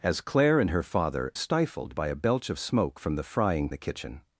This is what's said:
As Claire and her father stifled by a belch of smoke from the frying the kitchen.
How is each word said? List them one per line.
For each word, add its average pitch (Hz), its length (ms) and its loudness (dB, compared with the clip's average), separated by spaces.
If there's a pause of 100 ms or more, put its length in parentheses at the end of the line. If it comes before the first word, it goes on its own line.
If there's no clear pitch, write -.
As 90 180 2
Claire 147 380 4
and 95 120 2
her 85 120 2
father 69 500 0
stifled - 640 -2
by 78 120 -2
a 71 80 -2
belch 117 340 0
of 80 100 -4
smoke 95 400 0
from 78 160 -2
the 73 80 -4
frying 82 480 0
the 73 60 -8
kitchen. - 440 -8 (200)